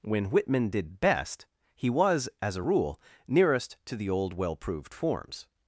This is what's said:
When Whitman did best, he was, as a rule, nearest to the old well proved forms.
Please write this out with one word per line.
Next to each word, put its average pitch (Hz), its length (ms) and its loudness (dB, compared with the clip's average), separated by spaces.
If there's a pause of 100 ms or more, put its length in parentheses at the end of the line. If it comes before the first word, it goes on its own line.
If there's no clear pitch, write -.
When 104 300 0
Whitman 131 380 2
did 92 300 -4
best, 143 460 0 (300)
he 127 140 -2
was, 151 380 2 (140)
as 98 140 -2
a 92 80 -4
rule, 117 400 0 (260)
nearest 147 500 2 (100)
to 123 100 -8
the 104 120 -4
old 95 240 0
well 87 220 -2
proved 78 400 -8
forms. - 540 -6 (200)